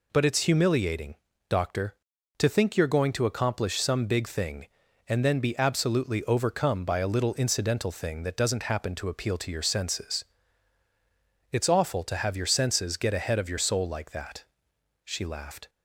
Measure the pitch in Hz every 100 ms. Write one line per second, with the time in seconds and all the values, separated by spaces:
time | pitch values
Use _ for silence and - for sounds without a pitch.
0 | _ 147 143 - - 160 180 147 90 80
1 | 73 - _ _ _ 95 87 - 101 _
2 | _ _ _ _ 147 - 214 - 151 147
3 | 139 - 117 - 127 117 104 - - 131
4 | 110 117 117 - 85 71 - _ _ _
5 | - 117 135 143 120 117 135 - 127 117
6 | 127 110 - 120 120 - 147 98 90 90
7 | 95 113 120 - 123 - 104 117 92 -
8 | 85 80 87 - 120 120 - 107 92 90
9 | 95 85 107 90 - 82 - 107 90 -
10 | - - - _ _ _ _ _ _ _
11 | _ _ _ _ _ 120 - 180 175 92
12 | 85 92 107 95 90 - 127 - 87 85
13 | 110 101 - 110 87 87 - 98 90 78
14 | 78 - 69 - _ _ _ _ _ _
15 | - - 87 76 71 - - _